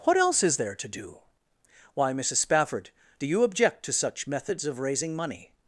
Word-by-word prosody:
What 340 +3 +5
else 365 -2 +5
is 170 -8 +4
there 100 - -4
to - - -8
do?" - - -12 0.7
"Why, 135 -2 +1
Missus 130 -1 +1
Spafford, 155 -2 +2 0.3
do 140 - -5
you 190 +11 +2
object 230 0 +2
to - - -6
such - - 0
methods 195 -8 -4
of 145 -4 -5
raising 140 +4 -2
money?" 165 0 -7
160 Hz, 190 wpm, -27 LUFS, 135-210 Hz, 0.7 s, What